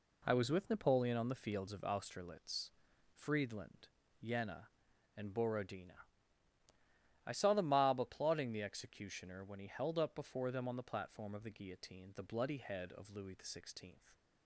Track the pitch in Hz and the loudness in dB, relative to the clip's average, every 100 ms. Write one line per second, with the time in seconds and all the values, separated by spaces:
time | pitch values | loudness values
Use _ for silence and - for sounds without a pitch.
0 | _ _ - 123 120 165 - - - 131 | _ _ 4 4 6 2 2 2 6 6
1 | 123 117 117 131 - 104 95 98 - 101 | 6 2 2 0 -2 -2 -2 -4 -2 -2
2 | - 98 87 80 - - - _ _ _ | -2 -8 -8 -10 -8 -6 -8 _ _ _
3 | _ - - 151 127 110 78 - - _ | _ -10 0 2 2 -4 -8 -14 -20 _
4 | _ _ 113 117 110 80 - _ _ _ | _ _ -2 0 0 -6 -12 _ _ _
5 | _ - 104 104 113 110 95 95 90 92 | _ -10 -4 0 2 2 -2 -8 -12 -18
6 | - _ _ _ _ _ - _ _ _ | -20 _ _ _ _ _ -20 _ _ _
7 | _ _ - 120 202 208 160 139 135 127 | _ _ -8 4 6 6 6 8 8 6
8 | 120 - 151 160 127 107 101 - 117 - | 0 0 2 2 2 -2 -2 -6 -12 -10
9 | 101 - 92 92 98 98 98 - 143 165 | -8 -8 -8 -10 -10 -10 -10 -2 0 2
10 | 151 - - 131 127 127 123 123 - 110 | 0 -2 -6 -2 0 0 -2 -4 -4 -4
11 | 82 - 107 104 110 101 98 90 - 92 | -4 -8 -6 -6 -8 -8 -10 -8 -12 -12
12 | 95 101 92 113 139 143 - 95 90 - | -10 -10 -4 0 0 -2 -4 -4 -4 -10
13 | 104 101 95 92 - 87 - - 90 69 | -10 -8 -8 -10 -10 -10 -12 -14 -14 -18
14 | - - _ _ | -20 -20 _ _